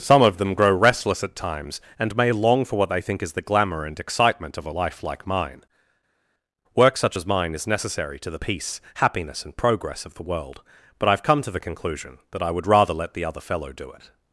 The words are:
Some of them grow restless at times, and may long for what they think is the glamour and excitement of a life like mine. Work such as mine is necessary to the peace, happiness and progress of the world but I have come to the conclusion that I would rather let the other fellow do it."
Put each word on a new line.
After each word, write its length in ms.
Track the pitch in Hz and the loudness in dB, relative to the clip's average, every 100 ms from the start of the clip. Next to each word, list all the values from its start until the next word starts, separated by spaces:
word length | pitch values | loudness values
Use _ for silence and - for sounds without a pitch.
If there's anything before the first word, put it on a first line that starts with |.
Some 220 | - 139 | 6 8
of 140 | 117 92 | 8 4
them 180 | 98 | -2
grow 180 | 95 104 | 4 4
restless 500 | 92 117 120 107 92 | 6 4 4 -4 -4
at 120 | 98 | -6
times, 440 | - 92 76 73 - - - | -8 -8 -8 -10 -14 -16 -4
and 160 | 110 | -2
may 160 | 107 120 | 2 2
long 340 | 110 110 127 | 4 4 4
for 140 | 123 104 | 2 0
what 100 | 95 | 0
they 120 | 92 | 0
think 200 | - 98 | -2 -6
is 120 | 90 | -4
the 80 | - | -8
glamour 440 | 90 104 101 80 | 0 2 2 -2
and 140 | 78 78 | -8 -10
excitement 580 | - - 117 - 78 - | -8 2 2 2 -10 -10
of 80 | |
a 60 | 76 | -8
life 340 | 80 87 - | -4 -4 -4
like 240 | 82 71 92 | -10 -8 -4
mine. 380 | 92 73 65 _ _ _ _ _ _ _ _ _ _ _ - | -4 -4 -10 _ _ _ _ _ _ _ _ _ _ _ 4
Work 220 | 127 - | 4 4
such 200 | 117 | -4
as 100 | 95 | -4
mine 300 | 87 95 85 | -2 -2 -2
is 100 | 78 | -6
necessary 540 | - 107 107 - 76 71 | -2 -2 -2 -6 -8 -10
to 120 | 90 | -12
the 80 | 80 | -8
peace, 440 | - 90 - - - | -6 -6 -8 -12 -16
happiness 500 | - 131 - 78 - | 0 0 0 -8 -10
and 100 | - | -12
progress 520 | - 120 110 78 - 92 | -2 0 0 -4 -10 -14
of 80 | |
the 80 | - | -14
world 400 | 87 85 69 - _ _ _ _ | -6 -6 -6 -16 _ _ _ _
but 80 | 104 | 0
I 40 | |
have 120 | 101 | 2
come 180 | - 147 | 2 0
to 80 | 117 | 0
the 100 | 90 | -8
conclusion 580 | 87 80 90 73 69 65 _ | -8 -8 -8 -8 -12 -20 _
that 120 | 95 | -6
I 100 | 85 | -4
would 160 | 85 92 | -2 4
rather 260 | 104 95 | 6 6
let 180 | 80 82 | 0 -6
the 140 | - 80 | -6 -6
other 160 | - | -8
fellow 300 | - 87 71 | -6 -6 -6
do 180 | 69 67 | -14 -16
it." 200 | - - _ _ | -16 -20 _ _